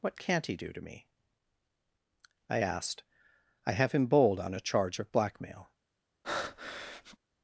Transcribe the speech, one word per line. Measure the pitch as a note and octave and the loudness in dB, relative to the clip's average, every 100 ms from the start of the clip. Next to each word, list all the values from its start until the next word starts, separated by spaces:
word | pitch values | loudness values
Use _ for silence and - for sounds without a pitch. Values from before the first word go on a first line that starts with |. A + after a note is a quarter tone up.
"What | G3+ - | -4 -4
can't | - F3 - | 0 0 0
he | F#2+ | -6
do | E2 | -6
to | - | -10
me?" | E2 - _ _ _ _ _ _ _ _ _ _ _ _ _ _ - | -12 -14 _ _ _ _ _ _ _ _ _ _ _ _ _ _ -4
I | A#2+ | 0
asked. | G2 F2 - - _ _ _ _ _ _ - | 0 -2 -6 -10 _ _ _ _ _ _ -4
"I | |
have | F#2+ C3 | 2 2
him | D3+ B2 | 4 6
bold | D3 A#2 F#2+ | 8 6 4
on | F#2 | -4
a | F#2+ | -6
charge | - A2 F#2 F#2 | 0 0 0 -4
of | G#2+ | 0
blackmail." | A#2 G#2 - - - - _ _ _ _ _ - - - - - - - - - - _ _ | 2 2 -2 -14 -14 -20 _ _ _ _ _ -6 -6 -6 -12 -14 -14 -14 -16 -20 -20 _ _